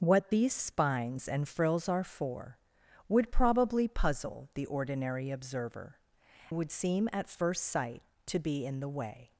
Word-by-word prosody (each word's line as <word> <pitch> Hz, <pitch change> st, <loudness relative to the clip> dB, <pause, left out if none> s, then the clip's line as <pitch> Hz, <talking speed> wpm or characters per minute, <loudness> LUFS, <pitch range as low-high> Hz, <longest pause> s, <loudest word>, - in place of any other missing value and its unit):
What 195 Hz, +2 st, +6 dB
these 235 Hz, +5 st, +5 dB
spines 130 Hz, -4 st, 0 dB
and 145 Hz, +1 st, -1 dB
frills 165 Hz, +3 st, +2 dB
are 185 Hz, 0 st, +2 dB
for 125 Hz, -7 st, -7 dB, 0.5 s
would 235 Hz, +3 st, +4 dB
probably 235 Hz, -1 st, +4 dB
puzzle 150 Hz, -, -3 dB
the 140 Hz, -, -3 dB
ordinary 135 Hz, -2 st, -2 dB
observer, 130 Hz, -3 st, -7 dB, 0.5 s
would 165 Hz, -1 st, -3 dB
seem 185 Hz, +6 st, +1 dB
at 195 Hz, -, -3 dB
first 175 Hz, 0 st, 0 dB
sight 120 Hz, -7 st, -2 dB, 0.2 s
to 185 Hz, -, 0 dB
be 145 Hz, -6 st, -2 dB
in 135 Hz, 0 st, -5 dB
the 140 Hz, -, -4 dB
way. 125 Hz, -3 st, -7 dB
145 Hz, 145 wpm, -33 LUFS, 130-185 Hz, 0.5 s, What